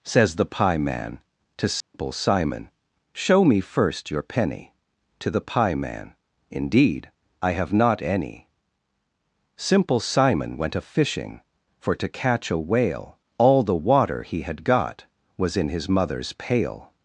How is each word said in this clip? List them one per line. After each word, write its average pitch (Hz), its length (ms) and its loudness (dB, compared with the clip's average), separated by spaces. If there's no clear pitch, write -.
Says 101 320 2
the 90 120 0
pie 92 320 0
man 60 400 -4
to 107 120 -2
Simple - 420 -8
Simon, 76 580 -2
"Show 190 320 4
me 113 140 6
first - 500 -2
your 73 140 -4
penny;' 64 500 -4
To 101 120 -4
the 98 100 -2
pie 107 320 0
man, 57 400 -6
''Indeed, 73 580 0
I 92 120 0
have 85 200 -2
not 110 300 2
any/' 71 420 -4
Simple 180 420 2
Simon 76 600 0
went 78 160 -4
a 92 60 -2
fishing, 60 600 -4
For 92 160 -2
to 90 140 -6
catch - 420 -2
a 82 80 0
whale; 82 580 -2
All 135 240 6
the 92 180 0
water 95 400 2
he 80 220 -6
had 82 200 -8
got 92 440 -2
Was 90 180 -2
in 78 120 0
his 80 200 -6
mother's 80 440 -2
pail 73 600 -4